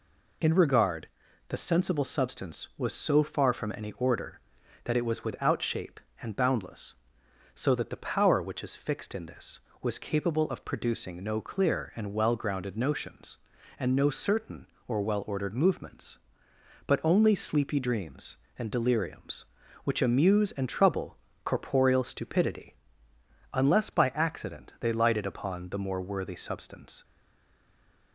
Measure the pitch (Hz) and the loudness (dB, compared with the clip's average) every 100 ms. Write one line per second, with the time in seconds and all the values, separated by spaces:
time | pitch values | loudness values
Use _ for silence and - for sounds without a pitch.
0 | _ _ _ _ 160 165 156 127 98 82 | _ _ _ _ 2 4 6 6 4 0
1 | - _ _ _ _ 120 - 175 180 151 | -10 _ _ _ _ -6 2 2 2 0
2 | 135 - 127 - 90 - - - 120 - | 0 0 -2 -2 -8 -8 -12 -4 -2 -2
3 | - 147 147 - 131 120 107 - 107 - | 4 4 4 2 2 2 -4 -6 -8 -2
4 | 127 120 80 - _ _ _ - - 120 | 0 0 -4 -12 _ _ _ -10 -2 0
5 | 120 113 110 - 135 127 - 107 90 - | 0 -2 -4 -2 0 0 -2 -4 -6 -14
6 | _ _ 117 104 123 123 92 - - - | _ _ -8 0 2 2 -2 -12 -14 -16
7 | _ _ _ _ _ - - 120 113 110 | _ _ _ _ _ -2 2 2 0 -6
8 | - - 202 110 87 - - - - 143 | -4 2 4 4 0 -8 -8 -8 -6 -6
9 | - 95 82 - - - _ _ 123 - | -6 -8 -8 -12 -12 -12 _ _ -6 -6
10 | - 151 170 156 151 127 - 117 120 113 | -2 0 0 0 -2 -4 -6 -2 -2 -2
11 | - 87 101 107 - - 185 87 - - | -6 -6 -4 -4 -4 0 2 0 -4 -6
12 | 101 104 110 117 107 95 95 98 131 147 | -4 0 2 2 -2 -2 -4 -2 -2 -2
13 | - - - - _ _ - - 127 131 | -6 -12 -16 -16 _ _ -20 -4 0 2
14 | 143 - - 220 - 82 - _ - 107 | 2 0 0 0 -2 -12 -14 _ -4 -2
15 | 101 104 104 98 98 113 175 - 78 - | 0 -2 -2 -4 -2 2 2 2 -8 -10
16 | - - _ _ _ _ - - - 143 | -12 -12 _ _ _ _ -20 -20 0 2
17 | 160 190 220 202 - 151 139 143 127 113 | 4 6 6 4 2 0 2 0 0 -2
18 | 80 - - - _ - 110 123 117 117 | -4 -10 -14 -14 _ -8 -4 0 2 2
19 | 87 - - - - _ - - - - | 0 -6 -6 -6 -6 _ -20 -6 -2 2
20 | 127 123 175 208 208 - 131 - 190 92 | 2 6 6 6 2 0 -4 4 2 2
21 | 76 - _ _ - 127 - 135 131 131 | -6 -12 _ _ -2 -2 2 4 4 4
22 | 123 - 113 185 139 82 - _ _ _ | 0 -6 -2 0 0 -2 -16 _ _ _
23 | - _ _ _ _ 131 135 196 - - | -20 _ _ _ _ 2 4 4 2 2
24 | 131 - 160 - 98 82 - - 117 113 | 2 2 -2 -2 -8 -10 -16 -4 -2 2
25 | 117 107 98 - 101 90 90 101 98 92 | 2 2 -2 -6 -6 -6 -6 -4 -2 -2
26 | 92 98 95 90 - 98 - - - - | -2 -4 -4 -8 -6 -8 -8 -14 -14 -16
27 | _ _ _ _ _ _ _ _ _ _ | _ _ _ _ _ _ _ _ _ _
28 | _ | _